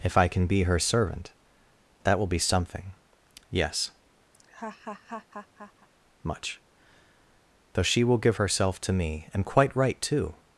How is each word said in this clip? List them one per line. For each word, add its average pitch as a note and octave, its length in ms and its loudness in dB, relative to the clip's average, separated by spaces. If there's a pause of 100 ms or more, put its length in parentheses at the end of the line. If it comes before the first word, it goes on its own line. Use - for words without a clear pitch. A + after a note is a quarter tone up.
If - 140 2
I F2+ 100 6
can F2+ 200 0
be G2 160 2
her F2 160 2
servant, - 540 -2 (680)
that F#2+ 140 2
will G2+ 100 0
be F2 120 -2
something; F#2 540 -2 (560)
yes, F2 420 -2 (2250)
much. - 380 -10 (1120)
Though F#2+ 80 0
she A#2+ 220 2
will A#2+ 140 4
give A2 200 2
herself G2 460 0
to - 120 -2
me D#2+ 400 -2
and G2 120 -2
quite C3+ 300 2
right, C3 240 0
too! F#2 360 -2 (220)